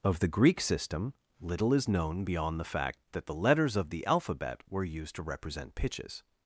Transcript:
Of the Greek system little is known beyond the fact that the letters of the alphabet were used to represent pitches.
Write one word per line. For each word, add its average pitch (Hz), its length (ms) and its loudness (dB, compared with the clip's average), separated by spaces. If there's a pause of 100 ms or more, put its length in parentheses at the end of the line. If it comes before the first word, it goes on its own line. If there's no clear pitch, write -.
Of 95 140 4
the 92 100 4
Greek 123 320 6
system 87 540 -2 (260)
little 98 360 2
is 139 120 2
known 87 360 0
beyond 80 360 0
the 80 100 -6
fact 69 280 -2 (140)
that - 160 -6
the 76 80 -6
letters 131 400 4
of 85 160 0
the 82 160 -6
alphabet 73 600 -2
were 95 160 -2
used 80 340 -6
to 92 40 -6
represent 73 540 -8
pitches. - 480 -6 (220)